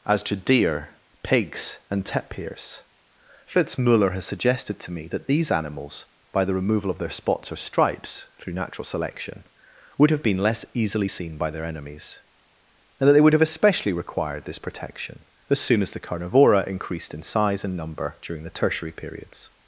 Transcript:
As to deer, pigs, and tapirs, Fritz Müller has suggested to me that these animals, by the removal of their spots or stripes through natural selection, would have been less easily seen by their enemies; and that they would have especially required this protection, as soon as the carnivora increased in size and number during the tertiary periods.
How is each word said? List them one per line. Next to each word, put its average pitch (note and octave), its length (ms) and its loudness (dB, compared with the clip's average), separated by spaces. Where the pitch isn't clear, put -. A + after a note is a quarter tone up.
As G#2 200 2
to - 120 0
deer, F#2 600 2
pigs, - 560 0
and G2+ 120 -2
tapirs, - 800 -6
Fritz - 300 0
Müller A2+ 380 4
has F#2+ 120 -2
suggested A#2+ 540 -2
to - 120 -6
me E2 160 -8
that - 200 -6
these D3+ 240 2
animals, D2 560 -4
by F#2+ 120 2
the F#2 120 0
removal G2 340 0
of F2 80 -4
their F2 120 -6
spots - 420 -2
or D#2+ 40 -8
stripes - 720 -2
through F2 160 -8
natural - 300 -6
selection, - 580 -6
would C#3+ 100 6
have D3+ 140 0
been F#2+ 160 2
less A2 340 0
easily G#2+ 360 0
seen E2 300 -2
by D#2 140 -2
their D#2+ 140 -8
enemies; D2+ 560 -8
and C#3 80 6
that C#3+ 40 8
they D3 80 8
would D3+ 120 8
have D#3 80 4
especially D#3+ 500 4
required D#2 540 -4
this E2 140 -4
protection, - 680 -10
as C#3+ 100 2
soon A2 220 4
as F#2 100 0
the - 80 -8
carnivora G2 680 4
increased - 480 -4
in D#2 80 -8
size G2+ 440 0
and F#2 100 -4
number D#2+ 460 -6
during D#2+ 240 -8
the E2 60 -10
tertiary E2+ 420 -2
periods. - 560 -10